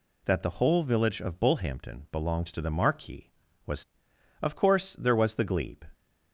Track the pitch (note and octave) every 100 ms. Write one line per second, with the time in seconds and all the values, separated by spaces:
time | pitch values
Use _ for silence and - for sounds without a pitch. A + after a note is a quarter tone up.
0 | _ _ - F#2 F2 - C3 F3 C#3+ A2+
1 | A2+ G#2+ G2 E2 B2 C#3 E2 C2 - A#1
2 | D2 D#2 D#2+ E2+ E2 - D#2 D#2 A#2+ D#3
3 | - - _ _ _ _ - D2 - _
4 | _ _ _ _ D3+ - G3 F#3+ - -
5 | B2 A2+ A2 - G#2+ F2+ A#1 A#1 - -
6 | _ _ _